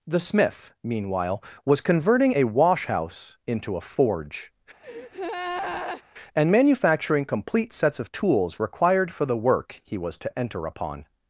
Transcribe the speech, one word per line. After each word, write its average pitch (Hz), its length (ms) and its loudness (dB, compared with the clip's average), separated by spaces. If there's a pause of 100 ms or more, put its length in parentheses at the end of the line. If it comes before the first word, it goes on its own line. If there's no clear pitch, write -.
The 165 120 0
smith, - 540 0 (100)
meanwhile, 98 600 -2 (200)
was 139 160 4
converting 226 520 2
a 143 160 2
washhouse 117 1040 0
into 110 280 -4
a 85 60 -4
forge, 87 720 -2 (1800)
and 156 160 2
manufacturing 175 760 4
complete 139 480 -2
sets - 260 0
of 117 140 -8
tools 107 460 0
required 175 520 2
for - 140 -4
the 120 160 -2
work 107 420 0
he - 140 -6
was 85 220 -6
to - 200 -6
enter 98 280 -6
upon. 76 400 -8 (220)